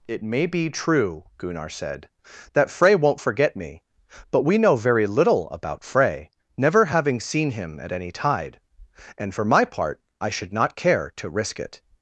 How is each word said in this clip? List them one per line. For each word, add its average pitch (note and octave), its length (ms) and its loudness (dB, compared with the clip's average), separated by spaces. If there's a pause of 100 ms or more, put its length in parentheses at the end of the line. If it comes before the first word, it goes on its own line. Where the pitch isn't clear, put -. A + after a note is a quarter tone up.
"It G#2+ 160 -8
may B2 240 0
be E3+ 240 -2
true," G#2 540 0 (120)
Gunnar E2 320 -6
said, C#2+ 400 -10 (440)
"that - 180 4
Frey F#3+ 240 6
won't D3 260 2
forget C3+ 340 0
me, D#2+ 300 -12 (480)
but C3 140 2
we F#3+ 120 4
know G#3 200 6
very A2+ 280 2
little A2+ 440 2
about D2+ 340 -8
Frey, E2+ 460 0 (260)
never E3 300 4
having D3 340 0
seen D#3 320 -2
him E2+ 280 -10
at E2+ 120 -10
any F2+ 180 -6
tide; F#2 520 -4 (560)
and G2 160 -8
for G#2+ 120 -4
my D3 200 4
part D#2 360 -4 (200)
I G#2+ 100 -4
should G2 220 -8
not A2+ 240 -2
care A#2 400 0
to - 120 -10
risk G2+ 300 -4
it." - 240 -12 (200)